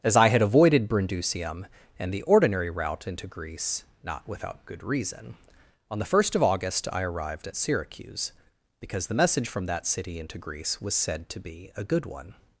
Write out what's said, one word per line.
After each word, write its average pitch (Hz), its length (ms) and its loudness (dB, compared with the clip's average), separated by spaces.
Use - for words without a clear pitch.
As 110 120 4
I 113 140 10
had 113 120 6
avoided 127 480 6
Brundusium, 90 760 -2
and 92 120 -4
the 98 120 -4
ordinary 104 480 4
route 78 360 -4
into 90 200 -8
Greece, 82 560 -8
not 80 240 -8
without - 380 -10
good - 180 -12
reason, 117 520 -6
on 107 80 -6
the 107 60 -2
first - 300 2
of 190 60 4
August 92 500 2
I 92 120 -2
arrived 80 440 -4
at 95 80 -12
Syracuse, - 760 -4
because - 280 -6
the - 60 -4
message 131 340 2
from 95 200 -4
that 85 180 -4
city 87 340 -4
into 80 200 -10
Greece 78 420 -6
was 85 140 -2
said 82 340 -2
to - 100 -8
be 85 360 -14
a 104 80 -6
good 160 240 0
one. 71 260 -12